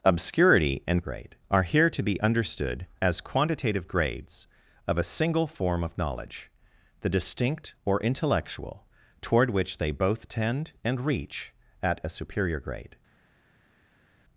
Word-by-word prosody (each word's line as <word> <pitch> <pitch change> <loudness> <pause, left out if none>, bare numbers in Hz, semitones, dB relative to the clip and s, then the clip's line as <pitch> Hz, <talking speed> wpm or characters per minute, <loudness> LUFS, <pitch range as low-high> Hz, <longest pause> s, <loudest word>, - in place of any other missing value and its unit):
Obscurity 85 - +5
and 90 0 +1
grade - - -10
are 95 -1 +4
here 155 - +5
to - - -3
be 100 -5 -1
understood 95 - 0 0.2
as 90 -2 +2
quantitative 130 - -1
grades 80 -8 -3 0.4
of - - 0
a - - +2
single 165 0 +2
form 90 - -2
of 85 0 -7
knowledge, 75 -8 -6 0.5
the - - -1
distinct 125 - +1
or 100 0 +1
intellectual, 120 +4 -2 0.4
toward 120 +2 +4
which 95 -3 -1
they 75 -2 -1
both 95 +8 -1
tend 120 +7 -2
and 125 +2 -1
reach 140 -1 -4 0.3
at - - 0
a - - -4
superior 90 -7 -3
grade. 60 - -11
100 Hz, 135 wpm, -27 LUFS, 85-130 Hz, 0.5 s, Obscurity